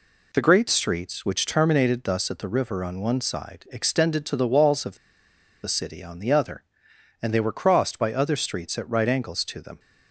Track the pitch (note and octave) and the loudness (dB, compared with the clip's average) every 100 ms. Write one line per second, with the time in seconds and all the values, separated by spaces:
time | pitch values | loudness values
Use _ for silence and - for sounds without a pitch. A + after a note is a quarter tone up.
0 | _ _ _ - C#3 F#3+ A#3 - - E2+ | _ _ _ 2 6 6 4 -2 0 -2
1 | F2+ - G2+ F#2+ - D#3 D#3+ D3+ B2+ B2 | -4 -4 -4 -2 0 2 4 4 4 0
2 | A2 F#2 - F2+ F#2+ A#2 B2+ F#2+ F2+ F2+ | -2 -2 -4 -6 -4 -2 -2 -4 -4 -4
3 | G#2+ B2+ - D#2 D#2 F2 - B2 - - | -2 -2 -2 -6 -10 -16 -14 -6 -2 2
4 | E3 D#3 D3+ B2+ B2 C3+ D3+ D3 G#2 - | 2 0 -4 -2 2 4 4 2 -4 -12
5 | _ _ _ _ _ _ - - D#2+ E2+ | _ _ _ _ _ _ -6 -6 -6 -10
6 | F2 F2 G#2+ D3 B2+ E2 _ _ _ _ | -12 -6 2 2 0 -10 _ _ _ _
7 | _ _ A#2 A2+ A2 - F#3+ F3 G2+ - | _ _ 0 2 0 2 4 4 2 -2
8 | A2 A#2 D3 D3 - F2+ E2+ - A2 A2+ | -2 0 -2 -2 -4 -6 -6 -8 -2 0
9 | A2 C3 G#2 E2+ - - D2+ D#2 _ _ | 2 0 -2 -6 -8 -10 -14 -18 _ _
10 | _ | _